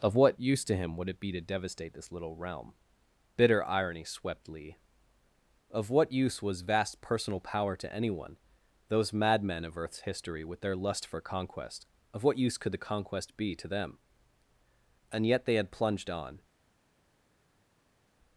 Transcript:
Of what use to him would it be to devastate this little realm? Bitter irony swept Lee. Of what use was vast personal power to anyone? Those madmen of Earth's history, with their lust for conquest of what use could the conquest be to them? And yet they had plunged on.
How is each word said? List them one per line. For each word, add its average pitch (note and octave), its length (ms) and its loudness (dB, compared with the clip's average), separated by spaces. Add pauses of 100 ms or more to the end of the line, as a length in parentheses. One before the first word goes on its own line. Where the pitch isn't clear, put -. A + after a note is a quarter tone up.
Of G#2+ 140 4
what C3 260 8
use C3 240 2
to G2+ 140 2
him E2+ 180 -2
would F2+ 140 -4
it F#2 100 -8
be G2 140 -4
to F2+ 80 -4
devastate F2 520 -6
this - 180 -16
little E2 240 -8
realm? D#2+ 380 -8 (640)
Bitter A2+ 280 6
irony F2 420 -2
swept - 420 -8
Lee. D#2 300 -14 (920)
Of G#2+ 200 -2
what D3 220 4
use C3 300 2
was F#2+ 200 -2
vast G#2 400 0
personal G#2+ 400 -2
power G2+ 340 0
to - 180 -10
anyone? G2+ 440 -2 (500)
Those A2 260 4
madmen G#2 520 4
of E2 120 -10
Earth's E2 240 -6
history, E2+ 420 -6
with E2+ 180 -10
their G2 140 0
lust F#2+ 300 -2
for E2 160 -6
conquest - 640 -8 (260)
of G#2 120 -6
what C3+ 160 4
use B2 180 2
could - 140 -2
the F#2+ 60 -4
conquest G2+ 600 -6
be G2+ 180 -2
to - 120 -14
them? F#2+ 320 -4 (1120)
And A2 160 2
yet B2 180 4
they A#2+ 100 4
had G#2 140 2
plunged G#2+ 400 0
on. E2 300 -6 (2000)